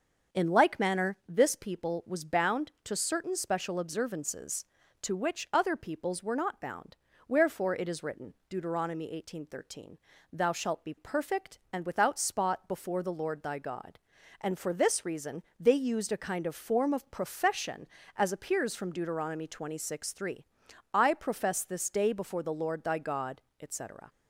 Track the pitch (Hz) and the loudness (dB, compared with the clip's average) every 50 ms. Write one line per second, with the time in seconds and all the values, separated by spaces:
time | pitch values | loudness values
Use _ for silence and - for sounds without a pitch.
0 | _ _ _ _ _ _ _ 185 175 165 175 220 302 - - - 208 190 190 185 | _ _ _ _ _ _ _ 2 2 6 8 8 8 8 6 2 2 2 4 2
1 | 185 190 202 _ _ - 170 190 277 302 - _ - 208 180 - - 165 170 170 | 2 0 -2 _ _ -4 6 6 6 6 6 _ -6 -8 -6 -4 -2 -2 -2 -4
2 | - - 185 170 156 156 175 170 170 185 220 269 302 - _ _ _ - 208 - | -4 -6 -6 -6 -4 0 2 4 4 4 2 2 -2 -6 _ _ _ -4 -2 -2
3 | - - 320 339 - 339 381 349 - - 190 185 - - 175 180 175 165 156 208 | 0 0 0 -2 -2 -2 -4 -4 0 -2 -2 -2 0 -4 -4 -4 -4 -4 -2 -2
4 | 247 247 202 160 143 - - - 64 76 - - - _ _ _ _ _ _ _ | -2 -2 -4 -4 -4 -6 -6 -6 -8 -8 -8 -8 -8 _ _ _ _ _ _ _
5 | - - 190 185 233 330 359 - - _ - 320 370 381 320 - - 180 160 - | -4 -2 -2 0 0 -2 -2 -4 -6 _ 2 2 4 4 -2 -2 -4 -10 -10 -4
6 | - 175 185 175 190 208 233 269 330 403 - _ - 135 98 87 - - - _ | -4 -4 -4 -2 -4 -4 -2 0 -2 -2 -4 _ -8 -8 -8 -8 -12 -18 -20 _
7 | _ _ _ - - - 240 294 330 311 - - 190 185 185 - 180 175 170 156 | _ _ _ -20 -6 2 6 6 6 6 4 0 0 0 0 0 -2 -2 -4 -4
8 | - 151 - - 127 104 - _ _ _ 190 185 165 170 165 165 165 170 165 160 | -6 -8 -8 -8 -12 -16 -16 _ _ _ -6 -4 -2 -2 0 0 0 -2 -2 -4
9 | 160 - - 160 - - - 160 147 - - 131 - _ - 139 - - - - | -6 -6 -8 -8 -8 -8 -10 -10 -8 -8 -10 -12 -12 _ -14 -14 -14 -16 -20 -20
10 | _ _ - - - _ - 165 180 175 170 - - 175 165 - _ 156 151 _ | _ _ -20 -20 -20 _ -2 0 0 0 2 0 -2 -2 -2 -2 _ -10 -10 _
11 | - - - 294 285 - 392 381 - - - _ _ _ - 185 165 175 175 - | -10 -2 -2 -2 0 2 -2 -2 -2 -6 -20 _ _ _ -6 -4 -4 -2 4 4
12 | 202 269 294 - - - - 220 190 185 185 - _ - 190 - - 185 175 185 | 4 4 4 0 -4 -2 0 2 2 2 2 0 _ -8 -8 -6 -4 -2 -2 0
13 | 175 185 175 156 156 156 156 147 - 147 143 139 139 143 123 - - - - - | 0 -2 -2 -2 -2 -2 -2 -4 -4 -6 -6 -4 -4 -6 -6 -6 -10 -14 -18 -20
14 | _ _ _ - - - - - - 196 185 - - 185 175 180 294 453 - - | _ _ _ -20 -20 -20 -14 -4 -2 -2 -2 0 -2 -2 2 4 4 4 4 0
15 | - 185 160 156 143 151 131 165 - _ _ _ 170 233 262 285 262 247 233 220 | -2 -4 -4 -4 -4 -6 -8 -8 -10 _ _ _ 6 6 6 8 4 2 0 0
16 | 202 - 214 - - - 185 180 165 165 156 - - - 226 240 269 285 285 262 | 0 -2 -4 -4 -2 -4 -4 -2 -2 -4 -6 -6 -2 2 2 4 4 2 0 -2
17 | - _ - - 185 - - - - 254 - - - - 131 101 - _ - - | -4 _ -6 -6 -6 -6 -2 2 2 2 2 2 -6 -6 -8 -10 -14 _ -20 -20
18 | - - _ - 202 185 190 - - - 381 392 277 220 - - 202 180 160 175 | -20 -14 _ 0 2 2 2 -6 -2 0 0 2 2 0 -2 -4 -6 -4 -2 -4
19 | 170 165 165 160 151 156 160 160 160 156 - - 160 151 156 156 - - 156 151 | -2 -2 -2 -2 -2 -2 -2 -4 -6 -8 -8 -8 -6 -6 -6 -6 -6 -6 -6 -6
20 | - - - - 202 185 135 - - _ _ _ _ - - - _ _ - 196 | -6 -10 -8 -4 -6 -6 -6 -6 -12 _ _ _ _ -20 -20 -20 _ _ 4 6
21 | 233 277 320 - - 277 226 - - 190 190 - - _ 180 180 - - - 202 | 6 6 4 2 -2 -4 -2 2 0 0 0 0 -4 _ -6 -4 -4 -2 2 2
22 | 202 220 233 196 196 - - 175 156 160 156 156 160 160 160 160 - 165 160 160 | 2 2 2 0 -6 -4 -4 -2 -2 -2 -2 -2 -2 -2 -2 -2 0 0 -2 0
23 | 151 156 143 135 131 131 135 - _ _ _ _ 151 - - - 131 - - - | -2 -2 -2 -2 -2 -4 -6 -10 _ _ _ _ -12 -10 -8 -8 -8 -10 -12 -16
24 | - 120 _ _ _ | -18 -20 _ _ _